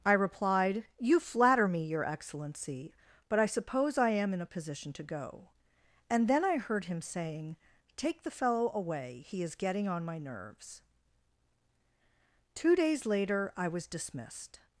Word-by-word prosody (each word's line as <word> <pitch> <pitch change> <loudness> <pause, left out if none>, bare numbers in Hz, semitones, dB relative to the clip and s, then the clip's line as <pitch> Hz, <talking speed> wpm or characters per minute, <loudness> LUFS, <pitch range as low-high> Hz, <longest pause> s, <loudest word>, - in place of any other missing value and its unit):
I 205 - +7
replied: 195 +2 +2
"You 290 +8 +5
flatter 245 -7 +6
me, 170 -3 -1
your 155 -1 -2
Excellency, 150 -1 -7 0.4
but 215 - +2
I 220 - +7
suppose 265 +6 0
I 245 -2 +6
am 205 -2 +1
in 180 - -3
a 170 - -7
position 150 -5 -9
to 160 - -11
go." 150 -1 -10 0.6
And 235 -1 +4
then 280 +6 +5
I 375 -4 +3
heard 215 -6 -2
him 170 -2 -6
saying: 160 -2 -7 0.4
"Take 315 +3 -3
the 325 - -6
fellow 235 -3 +1
away, 140 -11 -5
he 190 -4 -5
is 165 -3 -6
getting 195 +3 -2
on 170 -2 -3
my 165 -1 -6
nerves." 135 -7 -12 1.7
Two 340 +2 +6
days 315 -6 +2
later 200 -2 0
I 180 -1 -2
was 170 -1 -5
dismissed. 150 -9 -9
195 Hz, 160 wpm, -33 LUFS, 160-235 Hz, 1.7 s, I